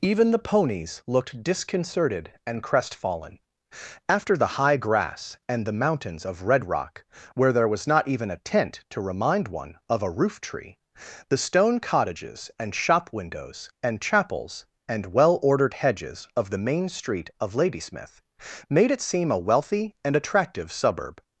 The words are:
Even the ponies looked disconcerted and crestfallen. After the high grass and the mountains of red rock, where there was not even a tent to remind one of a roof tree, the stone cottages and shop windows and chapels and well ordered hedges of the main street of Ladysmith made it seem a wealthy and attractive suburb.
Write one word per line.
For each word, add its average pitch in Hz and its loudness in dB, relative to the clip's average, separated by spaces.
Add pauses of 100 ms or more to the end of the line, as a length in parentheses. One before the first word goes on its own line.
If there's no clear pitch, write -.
Even 214 4
the 226 2
ponies 120 0
looked 127 0
disconcerted 165 -2 (140)
and 117 -4
crestfallen. 92 -2 (720)
After 202 2
the 120 0
high 143 4
grass 107 -2 (140)
and 117 -2
the 104 -2
mountains 117 -2
of 90 -8
red 107 2
rock, 73 -4 (300)
where 131 4
there 117 4
was 107 0
not 151 4
even 113 -2
a 87 -4
tent - -2
to 110 -4
remind 110 0
one 78 -10 (100)
of 110 2
a 92 -2
roof 147 0
tree, - -12 (540)
the 135 4
stone 226 2
cottages - -2
and 107 -6
shop 170 2
windows 82 -10 (120)
and 113 -2
chapels - -2 (200)
and 98 -6
well 160 6
ordered 139 4
hedges 95 -2
of 98 -2
the 98 -2
main 160 -2
street 95 -6 (100)
of 104 -4
Ladysmith 110 -4 (480)
made 202 6
it 269 -2
seem 175 -2
a 98 0
wealthy 147 0
and 143 0
attractive 151 0
suburb. 76 -2 (180)